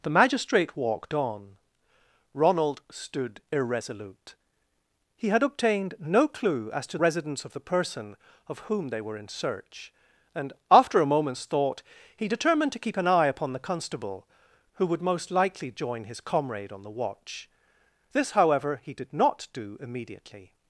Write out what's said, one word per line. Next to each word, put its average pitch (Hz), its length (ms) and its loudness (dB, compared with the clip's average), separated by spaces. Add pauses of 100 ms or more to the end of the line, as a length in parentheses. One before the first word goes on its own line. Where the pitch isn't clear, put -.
The 160 60 -4
magistrate 208 640 4
walked 117 380 -4
on. 104 440 -4 (760)
Ronald 156 560 2
stood 123 500 -8 (120)
irresolute. 117 840 -6 (840)
He 220 140 -4
had 220 140 4
obtained 208 560 0
no 190 280 4
clue 131 460 -2
as 139 140 -6
to - 100 -10
residence 156 480 0
of 127 80 -16
the - 80 -10
person 131 540 -4 (320)
of - 140 -10
whom 196 280 -4
they 113 120 -4
were 107 160 -8
in 104 100 -12
search, - 680 -8 (400)
and 139 200 -6 (180)
after 240 300 10
a 147 60 4
moment's 143 380 0
thought 143 380 0 (340)
he 214 120 -4
determined 302 420 2
to - 80 -10
keep - 180 -4
an 180 120 2
eye 170 180 6
upon 135 260 -2
the 127 60 -6
constable, 113 720 -8 (460)
who 190 120 0
would 165 160 -2
most 180 260 -2
likely 185 440 0
join 120 320 -6
his 113 160 -14
comrade 117 500 -2
on 101 140 -14
the 104 60 -14
watch. - 580 -8 (640)
This, 277 200 0
however, 143 520 2
he 143 100 -12
did - 180 -12
not - 400 0
do 107 280 -12
immediately. 113 720 -14 (160)